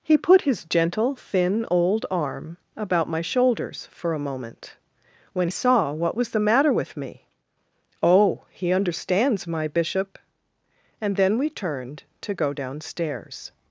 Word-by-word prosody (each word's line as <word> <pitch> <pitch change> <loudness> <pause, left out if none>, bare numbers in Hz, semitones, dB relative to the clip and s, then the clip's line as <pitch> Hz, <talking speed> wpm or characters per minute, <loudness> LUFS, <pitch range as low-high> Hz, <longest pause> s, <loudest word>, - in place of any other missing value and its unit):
He 310 -1 +5
put 370 +4 +7
his 265 - -1
gentle 170 - +1
thin 200 -1 0
old 180 +5 +2
arm 165 -1 -4 0.2
about 185 -6 0
my 160 0 -2
shoulders 250 +6 0
for 170 -2 -3
a - - -3
moment 130 -5 -8 0.6
when 180 -2 0
saw 230 - +2
what 170 +2 -2
was 245 0 -1
the 215 - 0
matter 240 +8 +4
with - - -2
me. - - -9 0.8
Oh, 190 +2 +5
he 180 -1 -3
understands, 190 +3 +1
my 160 -2 -2
Bishop! 180 +5 -2 0.8
And 205 -2 -1
then 195 +3 +3
we 290 +5 0
turned 150 - -7 0.2
to 205 - -4
go 150 -7 -1
downstairs. 145 - -6
180 Hz, 145 wpm, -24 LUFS, 160-215 Hz, 0.8 s, put